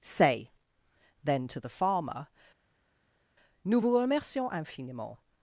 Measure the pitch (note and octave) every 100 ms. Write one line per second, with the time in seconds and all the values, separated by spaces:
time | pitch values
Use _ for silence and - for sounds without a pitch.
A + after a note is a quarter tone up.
0 | - - D#3 A#2 C3+ _ _ _ _ _
1 | _ _ D3 C#3 B2+ C3+ A#2+ - F#3+ F#3+
2 | C#3+ - D3+ _ - _ _ _ _ _
3 | _ _ _ _ _ _ F3+ A#3 A#3 A#3+
4 | B3+ C4+ - C4+ B3 F3 D3+ - B2 B2
5 | A2 A2+ _ _